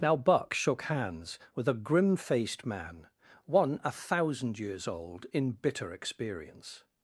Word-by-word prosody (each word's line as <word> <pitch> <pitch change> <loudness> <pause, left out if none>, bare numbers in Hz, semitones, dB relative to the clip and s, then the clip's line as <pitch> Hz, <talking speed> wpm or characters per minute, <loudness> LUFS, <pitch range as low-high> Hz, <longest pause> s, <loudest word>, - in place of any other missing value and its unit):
Now 155 +1 +6
Buck 155 +6 +4
shook 140 -5 +2
hands 95 - -4 0.2
with 125 - -4
a 140 - +6
grim 170 - +4
faced 115 - -1
man, 85 -4 -8 0.4
one - - +4
a - - 0
thousand 130 -9 -1
years 100 -4 -6
old 85 +1 -8
in 135 -4 +1
bitter - - -3
experience. - - -8
120 Hz, 145 wpm, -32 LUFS, 95-150 Hz, 0.4 s, Now